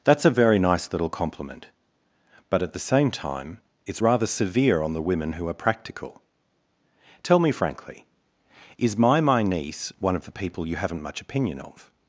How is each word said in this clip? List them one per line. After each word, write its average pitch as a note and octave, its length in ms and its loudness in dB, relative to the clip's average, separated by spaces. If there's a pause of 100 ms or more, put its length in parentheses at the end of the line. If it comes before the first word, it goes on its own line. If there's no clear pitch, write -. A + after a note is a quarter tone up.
'That's D3 220 4
a E3 60 8
very A2+ 260 6
nice F2+ 340 2
little E2 180 -2
compliment; D2 580 -8 (840)
but F2+ 140 0
at E2+ 100 -8
the F2+ 60 -8
same C3+ 320 2
time, D2 480 -8 (260)
it's - 160 -8
rather A2+ 260 2
severe G2+ 560 0
on D#2 120 -2
the D#2+ 80 -4
women D#2+ 320 -2
who E2+ 120 -8
are E2 200 -6
practical. - 560 -6 (1000)
Tell F3 160 4
me E3 140 2
frankly: - 540 -6 (720)
Is A2 180 0
my A#2+ 240 4
my C3+ 220 2
niece E2 580 -4
one F#2 160 0
of D#2+ 80 -6
the - 160 -16
people F2 260 -6
you E2 100 -6
haven't E2+ 260 -6
much D2 180 -12
opinion F#2+ 400 -6
of? - 320 -20 (160)